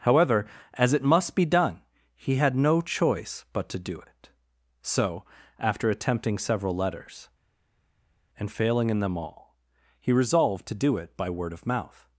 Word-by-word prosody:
However, 120 -5 +5 0.3
as 125 +1 +3
it 150 -2 +2
must 165 +6 +4
be 185 - +4
done, 175 - +2 0.3
he 135 - -2
had 135 -1 +3
no 150 +5 +4
choice 170 - -1
but - - -4
to - - -6
do 90 -2 -8
it; - - -25 0.5
so, - - -1 0.3
after 110 - +1
attempting 110 0 -1
several 100 -5 -1
letters, 90 -8 -6 1.1
and 105 -1 -5
failing 115 +1 +1
in 105 -1 0
them 95 -4 -2
all, 80 -6 -12 0.4
he 125 - +1
resolved 125 - +3
to 110 +1 -7
do 140 -3 +3
it 85 -3 -10
by 95 -2 -3
word 85 -1 -5
of 85 - -15
mouth. - - -5
115 Hz, 165 wpm, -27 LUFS, 95-135 Hz, 1.1 s, However